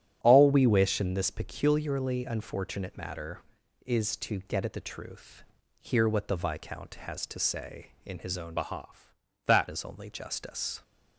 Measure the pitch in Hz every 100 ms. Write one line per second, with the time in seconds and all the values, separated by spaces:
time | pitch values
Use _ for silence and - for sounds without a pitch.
0 | _ _ 120 135 143 139 127 101 98 -
1 | 95 92 95 - 95 - 147 151 151 139
2 | 131 127 120 117 - 107 92 101 92 -
3 | 85 78 78 - - _ _ _ - 120
4 | 104 - - 98 - 101 - 101 - -
5 | - 98 - - - _ _ _ - 117
6 | 113 107 - 90 85 78 - 82 85 -
7 | - 80 - - - 76 69 82 - _
8 | - 90 95 92 85 82 78 87 - -
9 | _ _ _ _ - 110 - 82 - 92
10 | 104 - - - - - - - _ _
11 | _